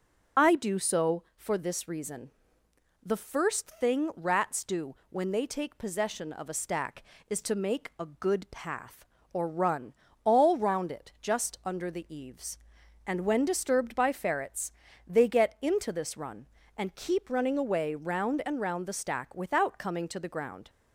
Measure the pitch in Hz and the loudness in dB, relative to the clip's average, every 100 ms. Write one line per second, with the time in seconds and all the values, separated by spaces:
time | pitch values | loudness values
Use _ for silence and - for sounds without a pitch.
0 | _ _ _ - 311 320 220 190 - 170 | _ _ _ 6 6 6 2 0 2 2
1 | 165 170 _ _ - 202 175 175 - 160 | 2 0 _ _ -2 -2 0 -4 -6 -8
2 | 147 135 135 _ _ _ _ _ _ _ | -6 -10 -14 _ _ _ _ _ _ _
3 | 180 214 - 277 370 - - - 240 262 | -4 -4 -2 2 2 0 -8 -2 0 2
4 | 311 - 170 185 - - - 180 139 - | 0 -2 2 2 2 -4 -4 -4 -4 -12
5 | _ 185 190 202 277 - 294 _ 214 175 | _ -4 -2 -2 -2 -4 -6 _ -6 -2
6 | 214 - 160 - 156 156 - 165 139 - | -4 -4 -10 -10 -8 -8 -4 -2 -4 -8
7 | - - _ 202 - 208 196 262 - - | -20 -20 _ -6 -2 -2 0 -2 -4 -12
8 | 165 147 190 196 185 - 165 143 - - | -12 -2 0 0 -2 -12 -8 -8 -12 -20
9 | - _ _ 180 170 160 180 151 123 _ | -20 _ _ -4 -2 2 2 2 -6 _
10 | _ _ 214 240 311 320 208 190 180 143 | _ _ 4 6 6 6 2 2 -2 -6
11 | - _ - 233 - - 185 185 175 170 | -14 _ -2 -2 -2 -6 -6 -4 -4 -6
12 | 160 151 127 117 - - - - - - | -10 -14 -14 -12 -14 -14 -18 -20 -20 -14
13 | - 180 185 226 285 359 - 254 240 247 | -4 0 2 4 4 0 2 2 2 2
14 | 254 269 190 147 135 - - _ - - | 2 2 -2 -2 -4 -8 -10 _ -20 -20
15 | - 185 240 233 220 - 285 403 240 165 | 2 6 6 6 4 2 0 0 0 -4
16 | 156 - 139 104 135 _ _ - 190 - | -6 -8 -10 -10 -18 _ _ -6 -6 -6
17 | - 370 - 254 254 285 262 180 151 151 | -2 -2 0 0 2 0 2 0 0 -2
18 | 160 180 214 285 - 294 196 175 180 196 | -2 0 0 0 -2 -2 -2 -2 -4 -6
19 | - 131 131 180 185 302 403 - 190 170 | -4 -4 -4 -8 0 2 2 0 -4 -2
20 | 170 190 170 165 139 92 104 _ _ | -4 -6 -6 -6 -6 -10 -18 _ _